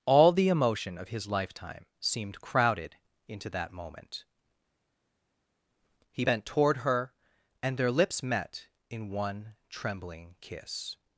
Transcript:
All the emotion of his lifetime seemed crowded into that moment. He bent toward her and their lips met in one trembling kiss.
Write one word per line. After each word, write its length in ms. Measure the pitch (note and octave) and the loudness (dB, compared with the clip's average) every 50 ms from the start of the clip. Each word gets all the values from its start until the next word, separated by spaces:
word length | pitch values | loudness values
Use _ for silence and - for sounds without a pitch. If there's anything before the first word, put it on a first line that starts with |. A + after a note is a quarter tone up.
| _ | _
All 260 | - C3+ C#3+ D#3 F3 | 8 8 10 10 10
the 180 | F3 F#3 F#3+ F#3+ | 8 6 4 4
emotion 480 | F3+ D#3 C#3 A#2 A2 - - G2 F2+ | 4 4 4 2 2 0 -6 -8 -8
of 140 | F2 F#2 - | -10 -10 -8
his 180 | A#2+ A2 G2 | -8 -8 -4
lifetime 580 | G2+ G2+ G2 F#2+ - - - F#2 F2 E2 E2+ - _ _ _ | -2 -2 -2 -2 -4 -10 -14 -12 -12 -12 -14 -18 _ _ _
seemed 400 | - - - A#2+ G#2+ G2+ G2+ - | -6 -6 -6 -4 -6 -8 -10 -12
crowded 560 | - - - C3 A#2+ A#2 A2 G#2+ D#2+ - - _ _ _ _ _ _ | -14 0 2 4 4 4 2 0 -6 -12 -14 _ _ _ _ _ _
into 220 | - A2 G2+ - G#2+ | -14 -14 -10 -10 -6
that 240 | F#2+ F#2 E2+ E2 - | -6 -6 -6 -6 -8
moment. 500 | F#2 F2 D#2+ D2+ - - _ - - - _ _ _ _ _ _ _ _ _ _ _ _ _ _ _ _ _ _ _ _ _ _ _ _ _ _ _ _ _ _ _ _ _ _ _ _ _ | -12 -12 -12 -12 -16 -16 _ -14 -14 -14 _ _ _ _ _ _ _ _ _ _ _ _ _ _ _ _ _ _ _ _ _ _ _ _ _ _ _ _ _ _ _ _ _ _ _ _ _
He 120 | _ - | _ -2
bent 240 | B2 B2+ A#2+ A2 - | 0 0 0 0 -4
toward 340 | - - D3+ D3 C#3+ D3+ C3 | -4 2 2 4 4 2 0
her 340 | A2+ C3+ B2+ B2 B2+ C3 _ _ _ _ _ _ _ _ _ _ | 0 0 0 0 -2 -6 _ _ _ _ _ _ _ _ _ _
and 140 | - C3 C3 | -4 -4 -2
their 140 | B2 B2+ B2 | 0 0 2
lips 320 | B2 D3 F#3+ - - - | 4 2 2 2 0 -6
met 440 | - B2+ B2 G2+ F2 - - - - _ _ _ _ _ | -2 -2 -2 -2 -2 -6 -14 -18 -20 _ _ _ _ _
in 200 | A#2 A2+ A2 G2+ | -10 -10 -8 -6
one 440 | F#2+ G2+ G2+ G2+ G2+ G#2 G#2+ A2 G#2 _ _ _ | -4 -4 -4 -4 -4 -8 -12 -16 -18 _ _ _
trembling 680 | - - - A2+ G2 F#2+ F2+ F2 E2 E2 E2+ E2+ F2+ _ | -14 -8 -6 -6 -6 -6 -10 -12 -12 -14 -16 -20 -20 _
kiss. 560 | - - F2 D2+ - - - - - - - _ _ _ _ | -14 -14 -12 -12 -12 -12 -12 -12 -10 -12 -14 _ _ _ _